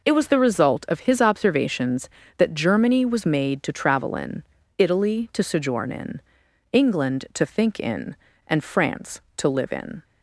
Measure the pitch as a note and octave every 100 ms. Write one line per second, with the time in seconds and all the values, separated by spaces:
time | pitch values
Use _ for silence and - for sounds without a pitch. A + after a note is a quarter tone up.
0 | - D4+ D4 C4+ B3+ G3 C#3+ C3 - E3
1 | - B3+ A3+ G#3+ G#3 D3 B2 - B2+ B2+
2 | - - - - E3+ D#3 E3 G#3 A#3+ B3+
3 | B3+ A#3 F3 D3 C#3 C#3 - - D3+ C3+
4 | - D2 C#2+ - - _ _ - F3+ F3+
5 | G#3 A3 A#3 - G3+ E3 C#3 A#2+ A2 -
6 | - C#3+ _ _ _ _ _ B3 C4+ F3+
7 | C3+ C3 - - D3 - A3+ - - F#2
8 | - - _ _ - D#3 - G3 D3 -
9 | - - _ - G3+ C3+ - - - E3+
10 | _ _